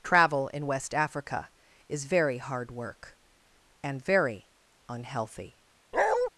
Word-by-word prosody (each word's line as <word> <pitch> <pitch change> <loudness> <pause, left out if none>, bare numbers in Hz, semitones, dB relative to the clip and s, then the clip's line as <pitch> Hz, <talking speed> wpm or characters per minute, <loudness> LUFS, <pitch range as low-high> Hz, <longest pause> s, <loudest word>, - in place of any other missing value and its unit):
Travel 160 -6 +7
in 145 +1 -6
West 135 -1 -2
Africa 145 -1 -1 0.4
is 150 -2 -5
very 145 -6 +3
hard 125 -1 -6
work, 120 -1 -11 0.7
and 140 -2 -5
very 140 - +3 0.4
unhealthy. 120 -2 -8
135 Hz, 105 wpm, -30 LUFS, 125-150 Hz, 0.7 s, Travel